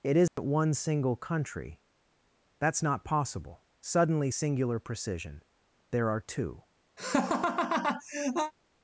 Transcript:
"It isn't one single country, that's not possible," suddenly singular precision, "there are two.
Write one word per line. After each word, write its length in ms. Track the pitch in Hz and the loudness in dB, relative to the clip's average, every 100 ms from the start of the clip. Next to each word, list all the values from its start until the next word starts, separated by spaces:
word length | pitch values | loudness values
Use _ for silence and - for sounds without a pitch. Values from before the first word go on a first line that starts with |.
"It 140 | - 151 | 4 4
isn't 260 | 175 - | 4 2
one 300 | 131 147 156 | 0 2 2
single 420 | 147 - 151 131 | 2 0 0 0
country, 680 | 120 - 165 143 - 62 78 _ _ _ _ _ _ _ _ | -2 -2 -2 -2 -6 -10 -14 _ _ _ _ _ _ _ _
that's 240 | 151 - | -2 0
not 240 | 160 131 | 0 -2
possible," 560 | - 151 135 - 69 - _ _ | 0 0 0 -6 -10 -16 _ _
suddenly 500 | - 175 165 156 139 | 0 2 4 4 2
singular 500 | - 151 135 127 113 | 0 0 2 2 0
precision, 640 | - 113 - 87 82 76 _ _ _ _ _ | -4 -6 -4 -4 -6 -14 _ _ _ _ _
"there 180 | 120 113 | 0 2
are 120 | 110 | 0
two. 420 | - - 90 - _ _ _ - - 277 - 311 339 - 320 330 294 - - 285 294 277 311 _ _ _ | -4 -4 -4 -6 _ _ _ -14 0 0 2 0 0 -2 -2 0 0 -4 -8 -4 -2 -2 -4 _ _ _